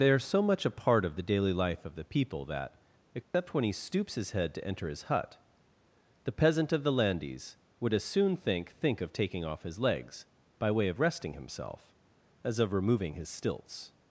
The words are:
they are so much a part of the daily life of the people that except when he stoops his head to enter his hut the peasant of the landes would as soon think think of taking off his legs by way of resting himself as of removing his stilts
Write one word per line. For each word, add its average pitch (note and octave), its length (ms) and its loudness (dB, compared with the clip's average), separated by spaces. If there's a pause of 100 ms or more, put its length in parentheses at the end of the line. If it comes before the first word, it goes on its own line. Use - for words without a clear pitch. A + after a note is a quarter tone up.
they C3+ 80 6
are C3+ 160 6
so G3 160 2
much G3+ 240 2
a A#2 60 2
part A2+ 340 4
of D#2 100 -2
the F2 60 -4
daily G2 320 4
life F2+ 320 0
of D#2+ 80 -10
the D#2 100 -10
people G2 420 -2
that C#2 360 -8 (320)
except - 400 -4
when C#3+ 100 2
he G#2+ 80 2
stoops - 440 -4
his G#2 160 -6
head E2+ 240 -2
to - 100 -8
enter F#2 240 -4
his D2 140 -8
hut - 340 -4 (880)
the - 80 -4
peasant D#3 420 4
of D3 100 0
the C#3+ 80 4
landes F2 680 0 (220)
would A#2 140 0
as G#2+ 100 2
soon G3 320 0
think F2+ 360 -2
think C3 280 -2
of F2 140 -6
taking F#2 320 -2
off D#2 160 -6
his E2+ 160 -8
legs F2+ 480 -2 (320)
by G#2+ 140 0
way G#2+ 160 2
of F2 120 -2
resting C#3+ 340 -2
himself B1 600 -12 (480)
as A2+ 140 -2
of G#2+ 160 2
removing G2 400 2
his D#2+ 160 -8
stilts - 640 -8 (160)